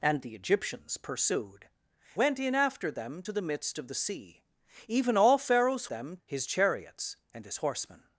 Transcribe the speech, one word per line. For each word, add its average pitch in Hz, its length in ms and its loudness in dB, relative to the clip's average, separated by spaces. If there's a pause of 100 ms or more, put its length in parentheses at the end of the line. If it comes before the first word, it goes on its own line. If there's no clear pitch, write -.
And 151 200 2
the 113 140 -10
Egyptians - 600 -2
pursued, 117 680 -4 (500)
went 262 220 2
in 262 160 0
after 269 360 0
them 127 320 -8
to 196 120 -8
the 202 100 -2
midst 151 360 -4
of 131 100 -8
the 131 60 -8
sea, 117 480 -8 (460)
even 240 280 2
all 233 220 8
Pharaoh's 254 480 2
them, 131 420 -8
his 139 200 -6
chariots, 151 720 -2 (160)
and 113 120 -12
his 98 140 -10
horsemen. 117 440 -4 (160)